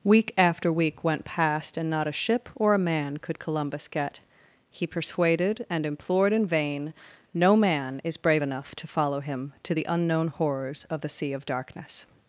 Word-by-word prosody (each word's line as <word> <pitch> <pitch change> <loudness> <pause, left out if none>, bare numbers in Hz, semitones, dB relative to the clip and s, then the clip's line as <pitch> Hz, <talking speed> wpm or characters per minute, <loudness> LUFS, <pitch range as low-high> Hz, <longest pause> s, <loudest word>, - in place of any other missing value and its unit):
Week 220 +1 +6
after 175 -2 +4
week 160 -2 0
went 160 -2 0
past 155 -2 0
and 165 0 -2
not 155 -1 0
a - - -2
ship 230 +10 0
or 210 -4 +4
a 205 - +4
man 155 -5 -1
could 165 +1 -7
Columbus 150 -2 -4
get. 145 -3 -4 0.5
He 175 - -4
persuaded 175 +6 +1
and 165 -3 -1
implored 185 +7 +2
in 220 -1 +3
vain: 150 -2 -1 0.4
no 180 +4 +7
man 145 -11 +2
is 165 -1 -3
brave 155 -3 +3
enough 140 0 -5
to 165 - -8
follow 145 -3 0
him 140 -1 -6
to 170 - 0
the 160 -1 -1
unknown 165 -1 +1
horrors 140 -2 -2
of 160 -2 -3
the 150 - -6
Sea 145 -1 -3
of 135 +1 -7
Darkness. 130 -2 -6
160 Hz, 185 wpm, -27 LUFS, 145-175 Hz, 0.5 s, no